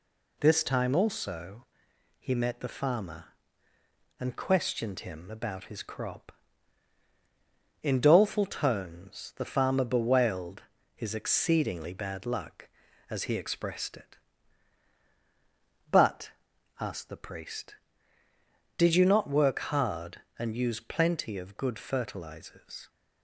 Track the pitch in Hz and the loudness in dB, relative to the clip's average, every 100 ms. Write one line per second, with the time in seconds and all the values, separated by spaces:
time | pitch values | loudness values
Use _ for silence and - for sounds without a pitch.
0 | _ _ _ _ 147 160 - 131 127 143 | _ _ _ _ 4 4 2 2 4 4
1 | 214 - - 85 87 110 _ _ _ _ | 2 0 -6 -6 -8 -14 _ _ _ _
2 | _ _ - 123 120 - 117 - 135 120 | _ _ -2 0 0 -2 -8 -4 -2 -2
3 | 90 82 82 _ _ _ _ _ _ _ | -4 -10 -14 _ _ _ _ _ _ _
4 | _ _ 127 - - 185 - - 107 95 | _ _ -6 -6 0 2 2 -4 -6 -6
5 | 95 78 92 110 110 95 - 104 - - | -8 -10 -10 -6 -6 -6 -8 -12 -10 -8
6 | 107 90 - _ _ _ _ _ _ _ | -8 -8 -18 _ _ _ _ _ _ _
7 | _ _ _ _ _ _ _ _ 151 131 | _ _ _ _ _ _ _ _ 0 6
8 | 147 170 208 - 196 - 139 104 90 85 | 8 8 8 2 -2 0 0 0 -4 -10
9 | 95 - - - 123 139 131 135 123 123 | -14 -14 -16 -8 -2 2 2 2 2 2
10 | 117 127 120 92 87 95 - _ _ _ | 4 4 4 0 -6 -10 -20 _ _ _
11 | 107 107 - - - 165 123 87 80 95 | -6 -4 -2 0 2 2 2 -2 -6 -6
12 | 98 95 110 117 80 - - _ _ _ | -6 -4 -4 -4 -6 -16 -20 _ _ _
13 | _ 107 - 110 - - 101 - - - | _ -6 -2 -4 -4 -6 -6 -6 -10 -10
14 | - - _ _ _ _ _ _ _ _ | -20 -20 _ _ _ _ _ _ _ _
15 | _ _ _ _ _ _ _ _ _ 190 | _ _ _ _ _ _ _ _ _ 6
16 | 147 - - _ _ _ _ - 107 - | 6 2 -18 _ _ _ _ -6 -6 -6
17 | - 95 - 85 80 - - - _ _ | -10 -12 -10 -12 -10 -12 -12 -20 _ _
18 | _ _ _ _ _ _ _ - 170 165 | _ _ _ _ _ _ _ 2 4 6
19 | 185 208 - 143 143 - - 147 117 82 | 6 4 2 2 2 0 -2 0 0 -2
20 | 87 - _ - 117 113 123 113 _ - | -8 -14 _ -6 -4 0 -2 -2 _ 0
21 | 170 170 - 98 92 - 135 110 - 131 | 0 0 -4 -6 -8 -4 -4 -4 -4 -4
22 | 117 98 80 78 - - _ - - _ | -4 -8 -10 -12 -14 -20 _ -16 -16 _
23 | _ _ | _ _